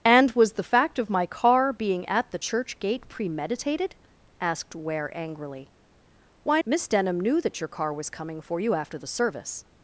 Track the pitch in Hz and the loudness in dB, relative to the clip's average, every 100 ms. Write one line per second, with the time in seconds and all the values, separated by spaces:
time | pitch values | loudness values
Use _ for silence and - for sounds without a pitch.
0 | 233 247 269 240 220 - 180 247 311 - | 8 8 6 6 4 2 2 2 2 -2
1 | 208 190 180 - 240 254 269 226 214 180 | -2 -2 -2 2 4 6 2 0 -2 -2
2 | - 208 - 175 - 226 262 - 196 247 | 0 -2 -2 -6 -4 -4 -4 -6 -4 -4
3 | - - 196 156 151 247 285 302 370 - | -6 -6 -4 -4 -4 -4 -2 -2 -4 -6
4 | _ _ _ _ 180 160 - 165 156 156 | _ _ _ _ -4 -4 -8 -8 -4 -4
5 | 147 165 165 151 147 135 135 _ _ _ | -4 -8 -10 -8 -10 -12 -16 _ _ _
6 | _ _ _ _ - 311 226 339 - 208 | _ _ _ _ 0 2 2 -2 2 2
7 | 185 175 202 320 233 - 156 - 156 147 | 2 0 2 2 0 -4 -10 -4 -4 -4
8 | 151 - 160 160 - 170 220 175 147 156 | -8 -10 -10 -10 -6 -2 0 0 -2 -10
9 | 139 - 233 139 - - - _ | -10 -2 -2 -2 -12 -12 -16 _